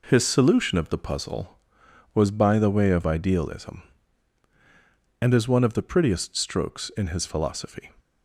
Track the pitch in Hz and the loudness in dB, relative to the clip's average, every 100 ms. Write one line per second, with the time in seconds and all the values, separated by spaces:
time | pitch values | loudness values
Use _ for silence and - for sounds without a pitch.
0 | - 127 - - 135 240 - 87 78 82 | 2 2 2 2 4 2 0 -4 -2 -6
1 | - 71 - 52 101 _ _ _ _ - | -6 -8 -6 -10 -10 _ _ _ _ -20
2 | _ - 101 107 104 107 107 104 101 87 | _ 0 0 4 2 4 2 2 2 2
3 | 82 80 92 92 76 - - - - _ | 0 -2 0 0 -2 -8 -16 -18 -20 _
4 | _ _ _ _ _ _ _ _ _ _ | _ _ _ _ _ _ _ _ _ _
5 | _ _ 120 120 113 123 123 110 - 185 | _ _ 2 2 2 2 2 -2 0 0
6 | 151 85 - - - 92 76 - - - | 2 0 -4 -8 -4 -4 -4 -8 -10 -6
7 | 92 87 - 80 73 - - - - _ | -6 -4 -6 -4 -4 -6 -14 -16 -20 _
8 | _ _ | _ _